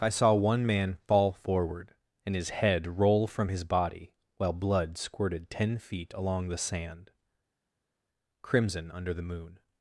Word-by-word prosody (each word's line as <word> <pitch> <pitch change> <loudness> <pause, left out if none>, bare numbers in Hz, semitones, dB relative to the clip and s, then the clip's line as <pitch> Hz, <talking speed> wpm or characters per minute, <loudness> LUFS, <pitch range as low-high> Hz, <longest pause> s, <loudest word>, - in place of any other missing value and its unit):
I 110 - +4
saw 110 0 +6
one 110 +4 +3
man 95 -4 +1
fall 100 -2 +6
forward 90 -2 -3 0.3
and 100 - -3
his 90 -3 -2
head 85 -5 +1
roll 105 +2 +5
from 105 -2 -2
his 95 -2 -4
body 90 0 -1 0.2
while 90 -3 -1
blood 90 -3 0
squirted 90 -5 -4
ten 115 +1 -1
feet 95 -6 -10
along 95 -1 -2
the 85 - -4
sand, 85 0 -5 1.3
crimson 95 -10 +1
under 90 +1 -6
the 85 0 -7
moon. 85 +1 -10
95 Hz, 155 wpm, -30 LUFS, 85-100 Hz, 1.3 s, saw